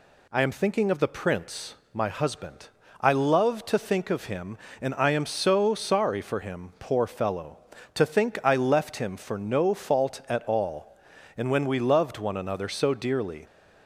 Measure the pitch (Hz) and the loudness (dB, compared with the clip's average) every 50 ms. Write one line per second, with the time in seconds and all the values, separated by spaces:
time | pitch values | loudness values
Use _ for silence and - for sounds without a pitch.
0 | _ _ _ _ _ _ - 127 135 135 - - 196 202 - - 208 196 185 147 | _ _ _ _ _ _ 0 2 2 2 0 0 -2 0 2 2 2 2 2 2
1 | 147 131 - - - 175 143 92 82 - - - - - - - _ _ - 110 | 0 0 0 -2 0 0 0 0 -2 -10 -12 -12 -12 -14 -16 -20 _ _ -4 -2
2 | 110 104 - - 151 139 - - 98 85 73 - - - _ _ _ - - - | -2 -2 0 -2 -2 -2 -2 -6 -12 -14 -14 -16 -20 -20 _ _ _ -20 -12 2
3 | - 135 139 135 139 143 151 175 208 240 233 220 - - - 196 - - 202 185 | 2 4 4 4 4 4 4 4 4 2 0 -2 -4 -2 -2 -2 0 0 0 0
4 | 180 - 180 139 - - 104 90 90 95 110 - - - - - 131 131 135 - | 0 -2 -4 -4 -2 -6 -8 -6 -6 -10 -12 -12 -16 -20 -14 -6 -6 -4 0 2
5 | 131 143 147 151 147 - - - - 190 190 202 202 214 220 - - - 190 196 | 2 4 4 2 -2 -2 -4 0 2 2 4 4 2 0 0 -2 0 0 2 2
6 | 214 156 101 101 - - 117 101 90 98 90 87 90 92 - _ - - 135 123 | 2 0 0 -2 -4 -4 -6 -4 -4 -6 -10 -10 -12 -16 -16 _ -4 0 2 2
7 | 120 - - - 117 104 92 87 80 73 - - - - - - - - _ - | 2 0 0 -2 -2 0 0 -4 -8 -12 -16 -20 -20 -20 -20 -20 -20 -14 _ 2
8 | 151 147 - 214 220 240 - - - 135 135 131 127 127 143 151 147 - - - | 2 4 4 2 2 2 -4 0 2 4 4 4 4 4 4 2 2 -2 -6 -6
9 | 123 101 92 - - - 107 101 101 104 123 143 170 190 202 - - - 147 131 | -6 -6 -6 -10 -8 -8 -6 -6 -2 0 0 2 2 2 0 -2 0 0 2 2
10 | 135 139 - - - - 120 120 - - 110 110 101 87 78 76 - - - _ | 2 -2 -4 -12 -6 -4 -4 -2 0 0 0 0 0 -2 -6 -10 -12 -16 -20 _
11 | _ - - - - - - - 120 127 135 139 143 131 131 127 120 123 139 156 | _ -20 -20 -20 -20 -16 -8 -4 -2 0 0 0 2 0 0 0 4 4 4 4
12 | 170 135 - 110 107 104 98 98 92 95 98 92 98 95 - - - 139 135 110 | 4 0 -4 -4 -4 -2 -2 -2 -4 -4 -4 -4 -4 -6 -2 0 0 0 0 0
13 | 107 123 135 131 110 90 80 76 78 - _ _ _ _ _ _ _ | -2 -2 0 0 -2 -4 -6 -10 -14 -18 _ _ _ _ _ _ _